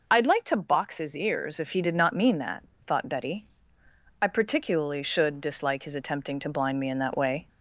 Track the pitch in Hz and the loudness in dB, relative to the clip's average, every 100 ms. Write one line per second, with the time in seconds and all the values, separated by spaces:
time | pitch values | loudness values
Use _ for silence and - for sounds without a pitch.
0 | _ 233 247 427 - 240 165 156 202 - | _ 4 6 4 2 -2 2 2 2 -6
1 | 151 147 208 135 71 156 156 185 170 170 | -8 -4 -2 -2 -4 -6 -2 0 0 2
2 | 170 - 247 170 117 - - _ - 147 | 2 4 2 2 -4 -8 -12 _ -2 -2
3 | 123 139 123 196 - _ _ _ - _ | 0 -6 -4 -8 -12 _ _ _ -20 _
4 | _ _ 202 226 220 294 - 165 147 143 | _ _ -2 0 0 0 2 0 0 -2
5 | 139 - 151 143 147 143 143 135 - 143 | 0 2 2 0 -6 -2 -2 -2 -6 -8
6 | - 143 139 139 151 143 135 135 135 131 | -4 -4 -4 -6 -4 -2 0 0 -2 -2
7 | 131 - 135 143 - _ | -2 0 0 -2 -8 _